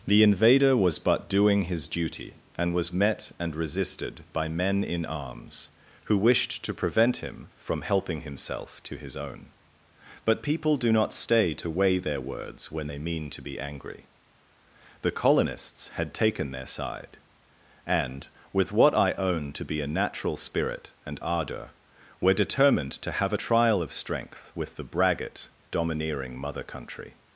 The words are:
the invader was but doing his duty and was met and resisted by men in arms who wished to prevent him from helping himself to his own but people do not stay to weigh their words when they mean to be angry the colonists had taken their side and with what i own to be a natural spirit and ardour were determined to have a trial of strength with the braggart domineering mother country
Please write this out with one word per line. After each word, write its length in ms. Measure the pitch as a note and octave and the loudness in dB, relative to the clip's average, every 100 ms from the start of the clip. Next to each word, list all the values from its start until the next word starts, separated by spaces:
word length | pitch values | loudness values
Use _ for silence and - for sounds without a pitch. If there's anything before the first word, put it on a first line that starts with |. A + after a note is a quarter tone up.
| - | 4
the 160 | G#2 | 6
invader 520 | G#2+ F#2 A2 C3+ C#3 | 8 8 6 6 6
was 220 | B2+ F#2 D#2+ | 6 4 2
but 320 | F#2 E2+ - | 2 0 2
doing 360 | G2 G#2 G2+ | 4 6 4
his 220 | E2+ F2 - | 2 -2 -2
duty 500 | F2 D#2+ - G#1 - _ - | -2 -2 -4 -12 -14 _ -4
and 160 | F2 | 0
was 180 | F2 E2+ | 0 0
met 400 | F2+ G#2 G#2+ - - | 2 2 0 -8 -6
and 160 | E2+ | -6
resisted 720 | D2+ D#2+ E2+ F2+ - C2+ - - | -2 -2 0 -2 -4 -8 -10 -8
by 140 | D#2 D#2+ | -4 -2
men 360 | E2 F#2 G2 | 0 0 0
in 220 | - F2 | 0 -2
arms 640 | E2 D2+ C2+ A1+ - - - _ - - | -4 -6 -8 -10 -12 -12 -12 _ -20 -20
who 120 | - G2+ | 0 4
wished 460 | A2 A2+ - - | 6 4 0 -6
to 100 | - | -8
prevent 440 | G2 F2 G#2+ A#2+ B2 | -4 0 2 2 0
him 320 | C#2+ G#1+ D#2+ | -8 -10 -16
from 280 | _ - D#2+ | _ -6 -4
helping 380 | - G2 - D#2 | 0 0 0 -6
himself 600 | D2 C#2 - A#1+ G#1 - | -6 -4 -2 -4 -8 -14
to 120 | - | -12
his 200 | C2 C#2 | -10 -8
own 340 | C#2 C#2+ G1+ - _ _ _ _ _ - - | -8 -8 -10 -18 _ _ _ _ _ -20 -4
but 160 | - A2 | 0 0
people 340 | - D#3+ D#3 | 0 0 2
do 160 | C#3+ A#2 | 2 4
not 220 | A2+ G2+ | 4 4
stay 400 | - - A#2 F#2 | -2 2 4 4
to 160 | D2+ E2+ | 0 -2
weigh 300 | E2 F#2+ F#2 | 2 4 4
their 200 | D2+ C#2+ | 0 -4
words 520 | B1+ B1 G#1+ A1 - | -4 -6 -8 -8 -6
when 160 | D#2 D2 | -4 -6
they 120 | C#2+ | -6
mean 320 | D#2+ E2 D2 | -4 -4 -6
to 100 | - | -8
be 180 | C2+ C2 | -8 -8
angry 460 | D2 D2 - G1+ - _ _ _ _ _ _ _ - - | -8 -8 -10 -14 -18 _ _ _ _ _ _ _ -20 -2
the 100 | F2+ | -2
colonists 760 | - B2+ D3+ D#2 B1 - - - - | 2 2 4 2 -2 -10 -8 -10 -6
had 180 | D#2+ | -6
taken 380 | - A2 G#2+ D2 | 0 0 0 -6
their 140 | C2 C2 | -6 -6
side 520 | - C2+ G#1 G1+ - _ _ _ _ _ _ - | -6 -6 -8 -14 -20 _ _ _ _ _ _ -2
and 440 | F2 C2+ C2+ - - - | 0 0 -8 -12 -20 -4
with 180 | G2 F2+ | 0 2
what 220 | G#2 D3 | 4 4
i 180 | G#2+ F#2+ - | 6 2 2
own 340 | F#2+ E2+ C#2+ | 0 0 -4
to 140 | - D2+ | -6 -4
be 160 | D#2 | -4
a 60 | D2 | -2
natural 500 | E2+ G#2 - F2+ D2+ | -2 -2 -2 -4 -4
spirit 560 | - E2+ C#2 A1+ - _ | -4 -2 -2 -4 -12 _
and 160 | - D2 | -12 -8
ardour 540 | D#2+ E2+ D2 A1+ A1+ _ _ _ - _ | -2 -2 -2 -8 -12 _ _ _ -20 _
were 100 | F#2 | 2
determined 640 | F#2+ G2 - C#3 G#2+ C#2 | 4 2 4 4 4 0
to 180 | - - | -8 -6
have 220 | D#2 G2 | -2 -2
a 100 | G#2 | -2
trial 400 | - A#2 A#2 G2+ | 2 4 4 2
of 100 | D#2 | 0
strength 600 | - - D2+ A1+ - - | -4 -4 -6 -6 -18 -12
with 220 | - D#2 | -6 -6
the 100 | - | -6
braggart 640 | C#2+ E2+ F#2 E2+ A1+ - - _ _ | -6 2 2 2 -6 -10 -16 _ _
domineering 680 | F2 E2 D#2 D#2 D2 B1+ B1+ | -2 0 0 -2 -4 -6 -6
mother 260 | C#2+ C#2+ | -6 -6
country 520 | B1+ C2 A#1 - - - _ | -10 -12 -12 -14 -14 -18 _